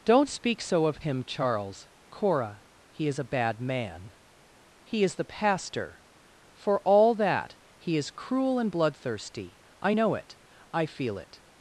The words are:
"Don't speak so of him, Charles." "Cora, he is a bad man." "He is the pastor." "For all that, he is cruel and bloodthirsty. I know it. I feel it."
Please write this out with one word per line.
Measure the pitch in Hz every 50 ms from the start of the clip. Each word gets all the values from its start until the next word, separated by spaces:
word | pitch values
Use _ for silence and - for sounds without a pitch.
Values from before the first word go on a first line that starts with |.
| -
"Don't | - 226 269 294 277
speak | - - - 240 226 - -
so | - 196 165 156
of | 156 143 - -
him, | 156 131 131 120
Charles." | - - - 131 123 117 104 101 98 95 - - - - - - -
"Cora, | - - 214 196 170 139 117 104 104 104 - - - - - -
he | - - 156
is | 147 135 151
a | 139 -
bad | - 131 117 113 113 110
man." | 127 127 131 127 117 95 82 85 92 107 - - - - - - - - - - - - - -
"He | - - - 220 196
is | 180 -
the | - 160 -
pastor." | - - 214 208 196 175 - - - 120 95 76 - - - - - - - - - - - - -
"For | - - 214 202 -
all | - 185 196 208 214 233 240
that, | 208 214 180 147 107 - - - - - - -
he | - - 175 165
is | 151 139 -
cruel | - - - - 254 262 262 262 262
and | 247 233 208
bloodthirsty. | 170 170 160 156 143 - - 131 113 98 - - - 113 95 87 - - - - - -
I | - 98
know | 214 214 226 202 139
it. | 98 - - - - - - - - - -
I | - 165 165
feel | 151 - - 139 117 101
it." | 92 71 - - - - - - -